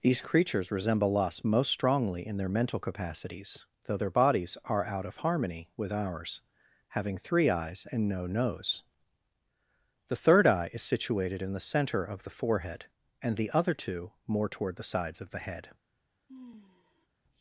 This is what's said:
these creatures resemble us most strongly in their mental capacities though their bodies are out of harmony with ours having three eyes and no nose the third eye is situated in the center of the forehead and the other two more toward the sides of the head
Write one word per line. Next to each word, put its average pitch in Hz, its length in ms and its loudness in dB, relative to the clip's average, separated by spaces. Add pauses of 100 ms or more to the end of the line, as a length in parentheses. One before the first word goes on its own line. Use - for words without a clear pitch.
these 127 200 4
creatures 160 500 2
resemble 101 440 2
us 95 280 2
most 113 260 2
strongly 120 560 0
in 107 120 -6
their 95 120 -2
mental 110 300 0
capacities - 880 -6 (180)
though 104 120 -2
their 95 140 -2
bodies 123 540 4
are 101 220 0
out 98 180 -4
of 92 140 -10
harmony 104 580 -2
with 101 160 -4
ours 92 500 -4 (480)
having 98 280 -2
three 170 320 2
eyes 82 420 -2
and 110 160 0
no 92 180 -2
nose 95 580 -2 (1200)
the 127 80 -2
third 175 320 8
eye 90 240 4
is - 100 -6
situated 95 600 0
in 95 100 -4
the 98 80 -4
center 131 420 0
of 98 220 -8
the - 60 -12
forehead 101 560 -2 (360)
and 117 140 0
the 110 140 0
other 170 240 2
two 90 380 -6 (140)
more 107 220 0
toward 92 300 -6
the - 120 -2
sides 85 300 -4
of 95 120 -10
the 95 80 -10
head 85 300 -10 (1700)